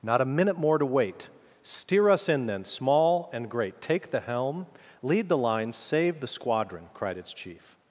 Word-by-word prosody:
Not 115 +3 +3
a - - +3
minute 180 +8 +2
more 155 -1 +3
to 145 - +1
wait 135 0 -1 0.3
"Steer 205 +2 +2
us 195 -2 +4
in, 140 -7 +1
then, 100 -3 -4
small 155 - +2
and 115 -2 -7
great! 115 -4 -4
Take 165 +4 -2
the - - -2
helm, 130 +9 -4 0.4
lead 185 - +1
the 170 - +4
line, 115 -2 0
save 155 +9 0
the 125 - -7
squadron!" 105 -9 -3
cried 95 -2 -5
its 90 - -12
chief. - - -16
130 Hz, 190 wpm, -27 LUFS, 115-165 Hz, 0.4 s, us